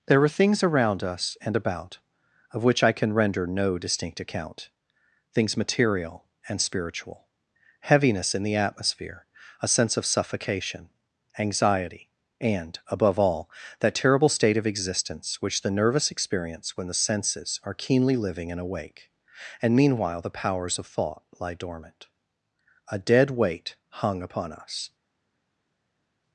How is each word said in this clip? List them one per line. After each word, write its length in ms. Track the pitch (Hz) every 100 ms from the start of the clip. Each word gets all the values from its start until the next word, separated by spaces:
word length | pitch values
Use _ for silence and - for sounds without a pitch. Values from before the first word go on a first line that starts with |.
| -
There 140 | 139
are 60 | 151
things 340 | - 196 208
around 400 | 185 147 113 95
us 340 | 98 90 - -
and 160 | - 107
about 440 | 101 87 85 - _ _ _ _ _
of 120 | 113
which 200 | 120 120
I 80 | 117
can 220 | - 113
render 320 | 107 104 95 90
no 320 | 95 98 90
distinct 420 | 92 - 87 -
account, 500 | 92 95 80 - - _ _ _ _ _ _
things 220 | - 110 -
material 720 | 104 - 117 98 82 82 _ _ -
and 120 | 101
spiritual, 680 | - 98 85 - - - _ _ _ _ _ _
heaviness 520 | - 147 139 98 -
in 100 | 98
the 120 | 104 104
atmosphere, 720 | 101 - - - 87 90 _ - - -
a 60 | 110
sense 300 | - 113 -
of 80 | -
suffocation, 840 | - 98 101 - 98 - 85 87 _ _ _ _ -
anxiety, 720 | 107 98 107 95 87 - - _ _ _
and, 380 | 127 98 82 - -
above 320 | 98 104 95
all, 300 | 98 80 - - - -
that 140 | 110
terrible 360 | - 135 135 147
state 280 | - 110 110
of 80 | 107
existence 760 | 104 92 90 - 78 - -
which 200 | 101 -
the 80 | 104
nervous 400 | 98 110 143 -
experience 680 | - - 95 85 80 - -
when 120 | 90
the 60 |
senses 680 | 87 - 104 98 82 - -
are 100 | 101
keenly 420 | 95 - 131 127 127
living 340 | 101 87 85
and 100 | 87
awake, 520 | 90 90 76 - _ _ _ - - -
and 140 | 117 123
meanwhile 460 | 143 123 90 85
the 80 | -
powers 480 | - 107 92 90 -
of 80 | 92
thought 380 | - 85 - _ -
lie 140 | 87
dormant. 540 | 87 90 82 80 _ - _ _ _ _ _ _ _ -
A 60 | 104
dead 320 | 95 120 139
weight 460 | 123 101 85 - - _
hung 320 | - 110 95
upon 300 | 90 - 85
us. 380 | 78 - - - _ _ _ _ _ _ _ _ _ _ _ _ _ _